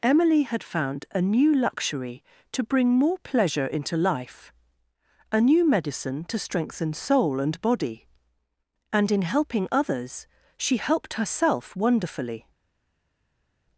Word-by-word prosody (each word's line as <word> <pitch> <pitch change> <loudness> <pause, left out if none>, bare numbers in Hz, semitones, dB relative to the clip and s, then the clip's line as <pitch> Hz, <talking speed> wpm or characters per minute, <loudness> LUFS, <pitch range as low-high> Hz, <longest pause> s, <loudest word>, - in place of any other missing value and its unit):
Emily 310 +4 +5
had 230 -4 -5
found 140 -4 -4
a 190 - -1
new 240 +12 +4
luxury 140 - -2 0.3
to 255 - -1
bring 255 +1 +2
more 290 +9 +3
pleasure 170 - 0
into 155 +4 -4
life, 165 -7 -2 0.8
a 220 - +3
new 310 +9 +5
medicine 145 - -1
to 225 +6 -5
strengthen 165 -4 -4
soul 155 - +1
and 155 +4 -2
body; 175 - -2 0.9
and 210 0 +3
in 200 -2 +2
helping 235 - 0
others, 130 - -2 0.3
she 255 - +1
helped 315 +8 -2
herself 225 +5 0
wonderfully. 175 - -1
205 Hz, 120 wpm, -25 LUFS, -, 0.9 s, Emily